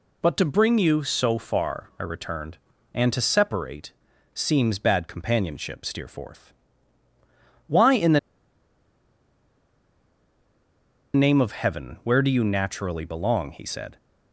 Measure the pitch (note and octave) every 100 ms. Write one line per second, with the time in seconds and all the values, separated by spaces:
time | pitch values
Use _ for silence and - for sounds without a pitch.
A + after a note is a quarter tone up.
0 | _ _ E3+ - E3 F3+ A3 A#3 E3+ D3+
1 | C#3+ - A#2+ A2+ - G2+ D#2+ - - -
2 | F2 E2+ - E2 D#2 E2+ _ _ _ A#2
3 | B2 B2 - - G3+ G2 C2+ D2 - _
4 | _ _ _ - - D3+ A#2 G2+ A2+ F#2+
5 | F2 F2+ G#2 A#2 F2+ D2 - - - -
6 | B1+ - C2+ - _ _ _ _ _ _
7 | _ _ _ _ _ _ _ D#3 A#3+ B3+
8 | E3 D3+ _ _ _ _ _ _ _ _
9 | _ _ _ _ _ _ _ _ _ _
10 | _ _ _ _ _ _ _ _ _ _
11 | _ C#3 C#3 C#3+ A#2 - A2 D#2+ B1+ D#2+
12 | A#2 B2+ C#3 B2+ A2 G2 G2 - F#2+ E2
13 | E2 E2 G2 A2+ C#2+ - - - G#1 -
14 | _ _ _